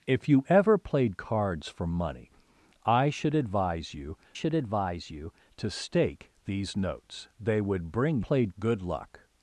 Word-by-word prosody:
If 130 0 +1
you 140 -3 +7
ever 200 +3 +8
played 125 - 0
cards 100 - -2
for 90 - -7
money, 80 -8 -4 0.5
I 130 +5 +5
should 155 +1 -1
advise 95 - -1
you 75 +1 -11
should 165 -1 -2
advise 100 - -2
you 80 +1 -12 0.2
to - - -4
stake - - -1
these 100 -2 -4
notes; 95 -3 -6
they 110 -2 +1
would 95 -5 -3
bring 135 +1 +1
played 115 -2 +1
good 115 -3 0
luck." 90 - -7
100 Hz, 155 wpm, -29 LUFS, 85-130 Hz, 0.5 s, ever